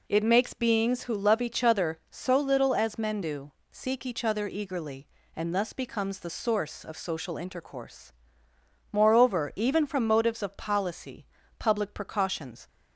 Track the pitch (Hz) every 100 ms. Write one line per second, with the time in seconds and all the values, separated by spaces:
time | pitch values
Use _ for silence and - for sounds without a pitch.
0 | _ 208 214 233 247 - 233 226 226 247
1 | - 208 202 214 240 - 240 214 165 160
2 | _ - - 262 277 269 269 202 220 220
3 | 214 214 170 147 147 _ _ - 254 262
4 | 254 233 233 214 208 196 202 185 151 135
5 | - _ _ - 165 180 214 - 247 -
6 | 196 190 170 - - 220 151 - - 160
7 | - 160 - 135 180 175 - 135 117 -
8 | - _ _ _ _ _ _ _ _ 208
9 | 214 226 247 185 147 - 233 311 294 277
10 | 226 220 226 226 196 - - 208 185 165
11 | 143 - - _ _ _ 226 208 208 -
12 | 196 208 190 - 135 117 - _ _